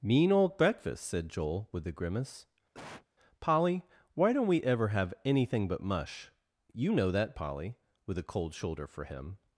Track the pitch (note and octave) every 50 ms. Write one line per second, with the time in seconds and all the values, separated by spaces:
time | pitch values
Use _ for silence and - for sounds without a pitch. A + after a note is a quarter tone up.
0 | - G2+ A#2+ C#3 E3+ F#3+ G3 G3 G3 F3+ F#3+ - D#3+ F#3+ - - - D#2+ A#1+ -
1 | - - - F2 E2 E2 - - D#2 D2+ E2 G2 G#2+ _ - F2+ D#2+ F2+ D#2 -
2 | F2+ E2+ F#2 A2+ C3+ - - - - _ _ _ _ _ _ - - - - -
3 | _ _ _ _ _ _ _ _ - E3 D#3 D#3 E3+ F3+ F3+ F#3 - _ _ _
4 | _ _ _ - F#3 A3 B3 C#4+ A#3+ G3+ F3+ D3+ - B2+ B2 A2+ A2+ G#2 G#2 G2+
5 | F#2+ F2+ - _ _ C3+ C#3 C#3 B2 - - A2 G2+ F2 F2 - - G2 G2 E2
6 | C#2 - - - - - _ _ _ _ _ _ _ _ _ A2+ C3 G3 A3+ D#3+
7 | G2 F#2 F2+ G2+ A2 - - - E2 D2 C#2+ C#2+ D#2+ G#2 B2 _ _ _ _ _
8 | _ - F#2+ F2 D#2+ - - G#2 E2+ D#2+ D#2+ - - F2 D#2+ D2+ D2 - - D2
9 | D2 - D2 C2 C#2 D#2+ G2 - _ _ _